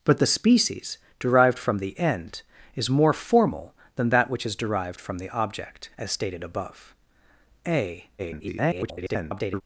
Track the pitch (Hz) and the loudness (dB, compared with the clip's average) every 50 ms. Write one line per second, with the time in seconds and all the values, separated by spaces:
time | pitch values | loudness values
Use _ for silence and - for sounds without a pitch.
0 | _ - 143 - 143 - - - - 220 247 233 - - - 95 - - - _ | _ 2 4 4 4 0 0 2 4 4 4 4 4 -2 -6 -10 -12 -14 -16 _
1 | _ _ _ _ - 123 123 127 127 127 120 - - - 104 98 95 98 - - | _ _ _ _ 0 4 6 8 8 6 4 2 -2 -2 -2 0 -2 -6 -4 -2
2 | 175 160 120 90 82 101 - - - _ _ - - - - 139 113 120 131 143 | 0 0 0 -2 -6 -12 -14 -18 -18 _ _ -20 -20 -12 -8 -6 -2 0 4 6
3 | 156 156 147 - - - 233 233 220 151 - 78 82 - _ _ - _ _ - | 6 4 4 2 0 4 4 4 4 4 0 -6 -12 -16 _ _ -20 _ _ -2
4 | 120 117 127 123 117 - 131 117 - 117 101 - 117 107 107 95 90 90 90 - | 0 4 4 4 4 2 -2 -4 -4 -6 -4 -4 -2 -2 -2 -2 -2 -4 -10 -10
5 | - - 98 87 92 - - 117 110 101 - - - - - - - - _ - | -10 -10 -8 -8 -8 -6 -2 -2 -2 -2 -4 -10 -12 -12 -16 -20 -20 -20 _ -12
6 | 113 101 - - - 98 90 85 87 87 90 101 92 - - - - - _ _ | -8 -8 -4 -4 -4 -6 -6 -8 -12 -8 -6 -6 -8 -8 -14 -20 -20 -20 _ _
7 | _ _ _ _ _ _ _ _ _ _ _ _ _ 175 170 147 107 87 82 - | _ _ _ _ _ _ _ _ _ _ _ _ _ -2 -2 -2 -2 -4 -6 -12
8 | - _ _ - 95 85 80 73 - 101 - 98 127 160 175 - - - - - | -16 _ _ -8 -8 -8 -8 -8 -8 -8 -4 0 0 0 0 -2 -6 -6 -6 -10
9 | 87 - - 104 85 76 95 98 113 101 92 98 _ | -6 -4 -4 -4 -4 -6 -6 -6 -4 -4 -4 -6 _